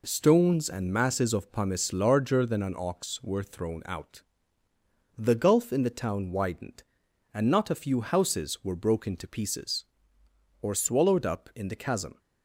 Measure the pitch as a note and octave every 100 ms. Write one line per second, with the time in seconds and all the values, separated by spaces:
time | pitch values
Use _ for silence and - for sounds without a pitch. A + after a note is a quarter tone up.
0 | - - D3+ E3+ F3 E3+ - F#2+ F#2 G2+
1 | B2+ - A#2+ G#2+ - - G2 F2+ - F#2
2 | G#2+ C#3 B2+ C3 A#2+ G#2+ G2 - F2+ F2
3 | - - F#2+ G2 F#2+ - E2+ E2 D#2+ E2+
4 | - - _ _ _ _ _ _ _ _
5 | _ - A2 A#2 F3 A#3 A#3+ C3+ B2 -
6 | A2+ G2+ F#2 F#2 F#2+ E2+ - - _ _
7 | _ _ _ G#2+ A2+ F#3+ G#3 E3 C#3+ B2+
8 | G#2+ F3+ F#3 - D2 - G2 F2+ A2 A2
9 | - F2+ - - G#2 - - - - _
10 | _ _ _ _ _ _ G#2 G2 - B2
11 | F#3 - F#2+ E2+ - - G2 G#2+ - A2+
12 | D#2+ - _ _